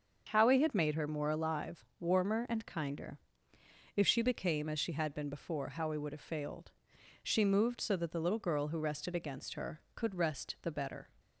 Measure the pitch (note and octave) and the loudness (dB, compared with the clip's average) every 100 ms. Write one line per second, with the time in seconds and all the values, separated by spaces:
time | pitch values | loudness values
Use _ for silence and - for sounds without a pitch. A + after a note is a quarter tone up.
0 | _ _ - G#3+ A3+ C4 D4+ G#3 D3+ D3+ | _ _ 0 4 6 6 4 2 2 0
1 | D3+ D3+ D3 D#3 D#3+ D3+ D#3+ E3+ - _ | -2 0 0 0 0 -2 -4 -10 -18 _
2 | E3+ F#3 F#3+ A3 A#3+ A3+ - - C#3+ D3 | 2 4 4 0 0 -2 -2 -2 -2 -2
3 | - - _ _ _ - - - - - | -8 -12 _ _ _ -20 -20 -20 -6 0
4 | G3+ - A3+ A#3+ F#3 D3+ D3+ D3+ - D3+ | 2 4 2 0 0 0 0 -2 -2 -2
5 | D#3 D3 D3 D3 - D#3 C#3 C#3 D#3+ D3+ | -2 -2 -4 -6 -4 -2 -2 -2 -2 -2
6 | D3 D3+ - D#3 C#3+ - - _ _ - | -4 -6 -6 -4 -4 -6 -12 _ _ -20
7 | - - - - G3+ G3 A#3 A#3+ - F#3 | -20 -12 -2 2 4 4 2 0 -2 0
8 | E3+ E3 E3 G#3+ F#3+ D3 D3 D#3+ D3+ C#3+ | 0 0 0 0 0 0 0 -2 -2 -4
9 | - E3+ D3 C3+ - - C3+ D3+ _ - | -4 -4 -4 -8 -8 -6 -6 -8 _ -4
10 | A3+ F#3 E3 D3+ - - E3 D3+ C3+ - | -4 0 0 -2 -10 -6 -6 -4 -6 -6
11 | - _ _ _ | -14 _ _ _